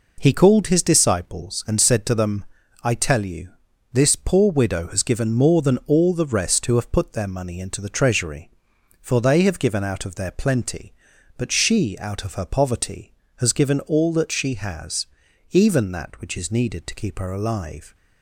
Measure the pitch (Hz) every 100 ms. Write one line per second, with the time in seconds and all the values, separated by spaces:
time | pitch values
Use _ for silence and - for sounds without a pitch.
0 | _ - 143 - 185 214 180 180 - 156
1 | - 90 - 87 85 - - 107 - 117
2 | - 113 107 101 - - _ _ 120 120
3 | - 127 98 82 87 _ _ _ _ 120
4 | 143 - - 185 208 143 113 85 85 98
5 | - 110 113 117 143 170 139 127 - 147
6 | 180 170 151 107 87 - - 120 - -
7 | - - 101 92 90 87 92 - 101 -
8 | 135 104 82 71 - _ _ _ _ _
9 | - 123 123 156 196 175 123 101 98 95
10 | 101 90 92 - 139 127 - - - _
11 | _ _ _ - 123 - - 220 110 92
12 | 104 98 101 - 92 - 139 117 - 82
13 | - _ _ _ 123 - 139 143 - 156
14 | 165 165 156 - 139 117 107 80 78 -
15 | - _ _ _ _ 175 214 160 98 87
16 | - - 95 - 87 113 120 90 - -
17 | 104 - 92 98 107 110 80 76 - _
18 | _ _